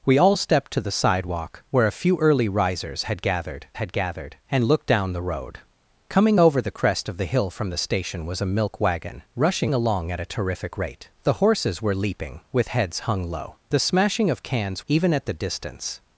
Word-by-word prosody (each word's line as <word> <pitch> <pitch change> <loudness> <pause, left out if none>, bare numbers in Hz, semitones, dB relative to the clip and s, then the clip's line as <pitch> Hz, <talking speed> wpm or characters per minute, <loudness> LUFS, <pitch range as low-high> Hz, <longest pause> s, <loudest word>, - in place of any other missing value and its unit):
We 135 0 +6
all 190 +6 +7
stepped 155 -8 +1
to - - 0
the 100 - -5
sidewalk, 90 -4 -1
where 125 -4 +4
a 105 - +2
few 180 - +1
early 150 -8 +4
risers 90 -3 -1
had - - -4
gathered - - -3
had - - -6
gathered, - - -4
and 125 -4 +3
looked 155 +1 +3
down 100 -8 +2
the 85 - -5
road. 80 -6 -6 0.5
Coming 210 +1 +5
over 165 -6 +7
the - - -5
crest - - 0
of - - -6
the - - -2
hill 95 - 0
from 95 +2 -6
the 85 - -5
station 85 -3 -2
was 90 +3 -4
a 95 -1 -1
milk 105 -1 -1
wagon, 90 -6 -2
rushing 155 +2 +1
along 110 -9 0
at 90 0 -4
a 85 - -6
terrific 95 -3 -5
rate. - - -7
The - - +1
horses 210 - +3
were 105 -3 0
leaping, 95 -1 -5
with 120 -3 +1
heads 100 -8 -1
hung 95 -6 -3
low. 80 - -8
The 145 - +3
smashing 195 - +3
of 135 - -1
cans 100 -7 -3
even 165 +4 +3
at 140 -1 -1
the - - -2
distance. 75 - -6
110 Hz, 210 wpm, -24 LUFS, 90-150 Hz, 0.5 s, all